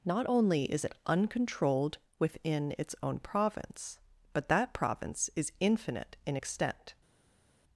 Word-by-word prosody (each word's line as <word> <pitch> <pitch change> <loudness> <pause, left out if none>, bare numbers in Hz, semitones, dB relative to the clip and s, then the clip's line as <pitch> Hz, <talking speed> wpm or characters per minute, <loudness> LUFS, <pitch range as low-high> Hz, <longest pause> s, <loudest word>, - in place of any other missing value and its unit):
Not 195 +7 +1
only 205 - +5
is 150 +1 -1
it - - -3
uncontrolled 165 - +2 0.2
within 155 -2 0
its 155 - -4
own 135 - -2
province, 210 +1 -2 0.3
but - - -2
that - - +4
province - - -1
is 160 -3 -1
infinite 220 +4 +1
in 145 - -1
extent. 135 - -3
165 Hz, 125 wpm, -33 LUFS, 150-215 Hz, 0.3 s, only